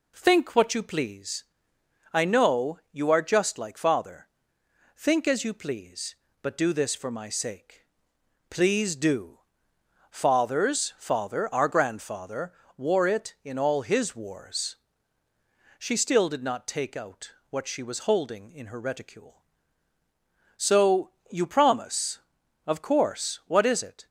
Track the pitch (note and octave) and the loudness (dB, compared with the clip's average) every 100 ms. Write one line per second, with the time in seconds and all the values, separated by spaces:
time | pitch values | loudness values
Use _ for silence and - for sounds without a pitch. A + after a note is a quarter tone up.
0 | _ - - F4+ - A#3+ A3+ A#3 G#3+ D#3+ | _ 0 4 4 4 2 2 -2 -4 -4
1 | A#2 G2 G2 - _ _ _ _ _ _ | -4 -8 -12 -12 _ _ _ _ _ _
2 | _ E3 E3+ A#3+ A3 B2 C3 F3 _ C#3 | _ 0 2 4 4 4 -2 -6 _ -4
3 | D3 D#3+ D#3+ G#3+ F#3+ - A2 - E3 D3 | 2 2 4 0 0 -6 -12 -2 2 2
4 | G2 E2 _ _ _ _ _ _ _ _ | -2 -16 _ _ _ _ _ _ _ _
5 | - D#4+ C#4+ C4 A3+ G#3 D3+ A#2 F2+ F2+ | 0 2 0 -2 -4 -6 -6 -8 -10 -12
6 | - - _ _ C#3 - E3 D3+ C#3 - | -12 -14 _ _ -10 0 0 2 -2 -2
7 | C3 A2+ G#2+ - A#2+ G2 _ _ _ _ | -6 -8 -6 -6 -6 -8 _ _ _ _
8 | _ _ _ _ _ - F3+ G#3 G#3 D3 | _ _ _ _ _ 2 2 4 0 0
9 | D#3 B2+ F2 - _ _ _ _ _ _ | 2 2 -4 -20 _ _ _ _ _ _
10 | _ - D3 B2+ A#2+ C#3 A3 C#4+ - - | _ -2 2 4 2 0 0 -2 -6 -8
11 | - B2 G2+ C3 G#3 B2+ D3 E3+ C3 A2 | -2 -2 -2 -6 -4 0 2 2 0 -4
12 | - G#2 F#2 A2 F3 _ _ - C3+ F#3 | -10 -12 -10 -10 -10 _ _ -6 0 2
13 | F3+ G#3+ - _ C#3 C3 C#3+ D3 A#2 A3+ | 2 0 -4 _ -10 -2 0 -2 0 0
14 | A3 A#2 G2+ F#2 - - - - _ _ | 0 -8 -12 -14 -10 -8 -8 -12 _ _
15 | _ _ _ _ _ _ _ _ - A#3 | _ _ _ _ _ _ _ _ -4 -2
16 | - B3+ F3 C#3+ B2+ B2 - D3+ C3 C#3 | 2 2 2 -2 -6 -6 -6 -6 -6 -8
17 | G#2 - - _ _ C3+ C3+ - A#2+ B2 | -14 -16 -20 _ _ -8 -6 -10 -8 -6
18 | - G#3 C3 G#2+ G#2 D#3+ A2+ A#2 B2 B2+ | 0 0 0 -10 -14 -16 -14 -8 -6 -8
19 | - A2 - _ _ _ _ _ _ _ | -12 -20 -20 _ _ _ _ _ _ _
20 | _ _ _ _ _ _ - G3+ G3 F#3+ | _ _ _ _ _ _ 4 6 6 4
21 | - _ _ F3 F3 C#4 C#4+ B2+ G2 - | 0 _ _ -6 0 4 4 4 -2 -6
22 | - - _ _ _ _ - D#3 - D4 | -6 -10 _ _ _ _ -6 -6 0 2
23 | A#2+ - - - _ F3 A3 A3 F#2+ - | 2 -2 -10 -10 _ 2 2 0 -4 -18
24 | - | -20